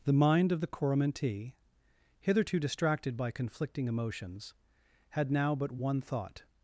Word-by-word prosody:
The 140 - +3
mind 155 +6 +6
of 175 -2 +1
the 170 - -1
Coromantee, 140 -6 -1 0.6
hitherto 195 -2 +2
distracted 150 -2 0
by 120 0 -2
conflicting 130 +2 -4
emotions, 110 -4 -5 0.6
had 150 -3 -1
now 145 +1 +3
but 140 -1 -3
one 135 +2 -1
thought. - - -7
140 Hz, 135 wpm, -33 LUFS, 125-150 Hz, 0.6 s, mind